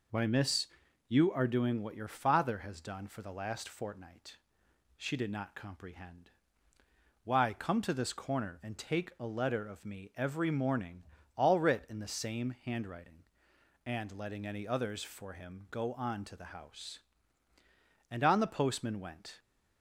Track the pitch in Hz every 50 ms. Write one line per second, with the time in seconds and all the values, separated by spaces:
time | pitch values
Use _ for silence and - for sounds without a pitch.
0 | _ _ 107 110 117 110 113 131 139 - - - - - - - _ _ _ _
1 | _ _ 113 135 160 180 - 135 127 123 117 123 123 120 120 113 104 110 - 107
2 | 107 104 - - - 135 143 165 151 131 110 95 - 104 98 - - 107 95 95
3 | 98 101 - - 98 101 90 98 98 107 113 - - - - - 120 104 98 95
4 | 90 87 87 107 _ - - _ _ _ _ _ _ _ _ _ _ _ _ _
5 | - - 147 131 120 104 104 104 104 - _ - - 104 95 - - 92 85 87
6 | 92 90 87 87 87 - _ _ _ _ _ _ _ _ _ _ _ _ _ _
7 | _ _ _ _ _ 113 123 131 123 113 101 - - - 190 233 208 - 156 127
8 | 120 - - - - - 139 135 110 92 85 85 - 110 107 - - - 156 170
9 | 180 - - - 123 113 110 113 127 135 123 107 104 107 101 - - 107 98 95
10 | 95 101 _ - 127 139 143 160 165 165 151 139 131 131 135 123 92 87 87 92
11 | 90 - - - - _ _ - 127 156 185 175 160 165 127 107 - - 110 107
12 | 104 101 - - - 110 110 117 120 127 123 - _ 123 117 117 110 95 90 87
13 | 85 85 80 82 92 _ _ _ _ _ _ _ _ _ _ _ _ 123 120 117
14 | 107 98 98 98 104 104 101 104 104 104 104 104 104 104 123 131 123 104 104 104
15 | - - - - 101 95 90 90 92 90 92 95 101 98 - 117 113 120 123 127
16 | 123 120 113 104 98 - 101 - 87 87 - 87 73 71 - - - - - -
17 | _ _ _ _ _ _ _ _ _ _ _ _ _ _ _ _ _ _ _ _
18 | _ _ 117 120 135 156 180 214 220 - - - 143 135 - - - 117 107 101
19 | 92 87 80 80 - - - - _ _ _ _ _ _ _ _